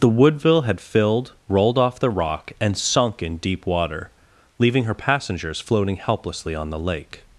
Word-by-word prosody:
The 125 - +7
Woodville 150 +7 +5
had 100 -7 -2
filled, 110 +3 +1
rolled 100 +6 +3
off 125 -1 +2
the 130 - +2
rock, 85 -7 -4
and 105 -2 0
sunk 110 +2 +1
in 85 -1 -5
deep 95 +2 -5
water, 85 -3 -2 0.5
leaving 120 +1 +3
her 110 -1 -2
passengers 95 - -2
floating 100 -5 -1
helplessly 80 -1 -4
on 75 0 -6
the 80 0 -7
lake. 85 -3 -7
105 Hz, 170 wpm, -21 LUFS, 85-125 Hz, 0.5 s, The